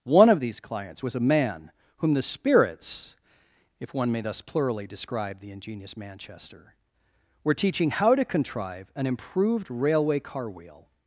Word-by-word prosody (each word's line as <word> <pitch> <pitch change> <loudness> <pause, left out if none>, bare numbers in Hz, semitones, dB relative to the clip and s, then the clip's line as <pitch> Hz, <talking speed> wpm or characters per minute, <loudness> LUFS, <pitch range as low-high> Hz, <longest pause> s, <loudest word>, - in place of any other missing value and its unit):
One 185 - +9
of 215 - +6
these 115 -4 -5
clients 100 +6 -9
was 130 -1 -4
a 125 - -3
man 120 - +1 0.3
whom 160 -2 +1
the 135 -2 +1
spirits 275 - +1 0.7
(if - - -11
one 125 -3 -1
may 115 - -2
thus 110 -1 -6
plurally 125 -10 -3
describe 100 0 -7
the 100 0 -15
ingenious 100 +1 -12
Manchester) 100 -2 -16 0.7
were 150 - +3
teaching 175 -3 +1
how 210 - +4
to 265 +1 +3
contrive 95 - -5
an 135 -1 -3
improved 190 - -1
railway 150 +3 +1
car 130 -4 -9
wheel. 85 -2 -20
125 Hz, 155 wpm, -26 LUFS, 100-155 Hz, 0.7 s, One